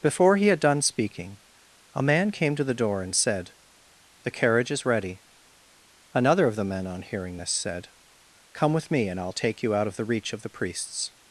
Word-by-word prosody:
Before 180 +7 +6
he 205 +1 +3
had 190 -5 +5
done 145 -1 +3
speaking, 105 -8 -1 0.5
a - - -3
man 155 +9 +4
came 155 -7 0
to 145 - 0
the 130 -2 -1
door 105 -5 -1
and 95 0 -5
said, - - +2 0.7
"The - - -4
carriage 120 +2 +2
is 145 -3 -3
ready." 100 -7 -1 0.9
Another 140 +9 +5
of 110 - -1
the 105 -2 -2
men, 95 -1 -5
on 90 0 -9
hearing 90 -5 -8
this, 90 0 -5
said, - - -3 0.6
"Come 155 0 +1
with 160 0 -2
me, 120 -10 +1
and 90 +1 -6
I'll 90 0 -6
take 115 -1 -2
you 110 -4 +1
out 105 +1 +1
of 95 - -8
the 115 - -4
reach 115 -2 -3
of - - -9
the - - -8
priests." - - -5
115 Hz, 205 wpm, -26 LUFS, 95-145 Hz, 0.9 s, Before